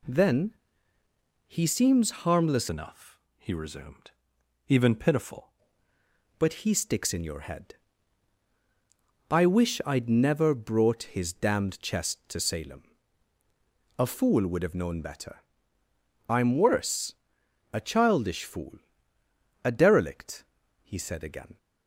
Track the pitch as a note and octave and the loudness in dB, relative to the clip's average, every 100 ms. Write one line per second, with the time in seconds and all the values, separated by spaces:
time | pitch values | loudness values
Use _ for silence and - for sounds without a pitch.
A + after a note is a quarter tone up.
0 | - C3 F#3+ B2+ G3+ _ _ _ _ _ | -2 2 2 2 -2 _ _ _ _ _
1 | _ _ _ _ _ - E3 - C4 C4 | _ _ _ _ _ -4 -2 2 4 4
2 | G#3+ - E3+ F3 E3 C3 - D#2 D2+ - | 2 -2 2 2 4 0 -2 -6 -8 -16
3 | - _ _ _ - E2+ D#2 D2 D2+ - | -20 _ _ _ -8 -6 -6 -12 -18 -20
4 | - _ _ _ _ _ _ C3 A#2+ A2+ | -20 _ _ _ _ _ _ 4 4 2
5 | - C#3 - - _ _ _ _ _ _ | 0 0 -4 -16 _ _ _ _ _ _
6 | _ _ _ _ D#3+ - G#3+ G#3 - A2 | _ _ _ _ -2 0 -2 -2 -2 -4
7 | - F2+ D#2+ D2 D2+ D2 - - _ _ | -2 -6 -6 -10 -10 -12 -14 -20 _ _
8 | _ _ _ _ _ _ _ _ _ _ | _ _ _ _ _ _ _ _ _ _
9 | _ _ _ D#3 F3+ G3+ A#3 - - C3+ | _ _ _ 2 4 4 2 -2 -2 -2
10 | A#2 A#2 C#3 D3+ D#3 C3 G#2+ A2 A2+ A#2 | 2 4 4 2 2 0 0 4 4 2
11 | - G2+ E2+ - G#2+ G#2 G2 - - F#2+ | -6 -6 -6 -2 -2 0 -2 -6 -6 -4
12 | - - _ E2+ - E2+ D2 C#2 _ _ | -6 -8 _ -6 -4 -6 -10 -16 _ _
13 | _ _ _ _ _ _ _ _ _ - | _ _ _ _ _ _ _ _ _ -2
14 | B2+ - B3+ D3+ F#2 F2 E2+ F2+ F2 E2+ | -2 0 2 4 2 -2 -4 -4 -4 -6
15 | D2+ - - - _ _ _ _ _ _ | -8 -12 -18 -18 _ _ _ _ _ _
16 | _ _ - A#2+ A#2+ C3 A3+ - - - | _ _ -2 2 2 4 2 2 -4 -8
17 | - _ _ _ _ _ _ A2 - A3 | -8 _ _ _ _ _ _ -8 -2 2
18 | A#3 F3+ F#2+ E2 - F#2 C#2 - _ _ | 2 2 0 -6 -10 -10 -12 -16 _ _
19 | _ _ _ _ _ _ B2+ A#2 F3 G3+ | _ _ _ _ _ _ -6 4 6 6
20 | D#2 - - - _ _ _ _ _ F#2 | 2 -10 -18 -18 _ _ _ _ _ -10
21 | - E2 D#2 C#2 D#2 - _ _ | -8 -10 -10 -12 -16 -20 _ _